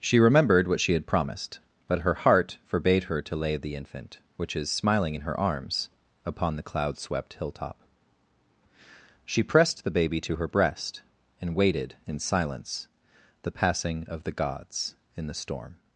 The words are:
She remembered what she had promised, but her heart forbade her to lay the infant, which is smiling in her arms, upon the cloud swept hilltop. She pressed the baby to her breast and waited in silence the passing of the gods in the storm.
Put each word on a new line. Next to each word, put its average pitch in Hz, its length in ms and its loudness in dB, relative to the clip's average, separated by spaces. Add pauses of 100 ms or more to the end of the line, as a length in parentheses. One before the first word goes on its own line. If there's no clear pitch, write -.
She 120 160 4
remembered 113 480 6
what 90 140 0
she 92 120 2
had 80 120 0
promised, - 540 -2 (280)
but 87 140 0
her 85 140 2
heart 95 500 4
forbade 92 380 2
her 76 180 -2
to - 140 -8
lay 78 200 -2
the 73 200 -6
infant, 67 440 -14 (180)
which - 180 -6
is 76 160 -4
smiling 101 440 0
in 73 80 -6
her 76 200 -6
arms, 78 480 -4 (340)
upon 80 340 -4
the 76 60 -8
cloud 73 360 -4
swept - 340 -6
hilltop. - 500 -10 (1400)
She - 180 0
pressed - 420 4
the 95 60 -2
baby 80 300 2
to 80 160 -4
her 82 100 -2
breast - 540 0 (400)
and 85 160 -4
waited 78 400 0 (100)
in 76 120 -6
silence 76 720 -4 (540)
the 85 80 -4
passing 82 560 -2
of 82 180 -10
the 80 80 -6
gods - 640 -6 (200)
in 80 100 -6
the 73 80 -8
storm. 69 420 -10 (180)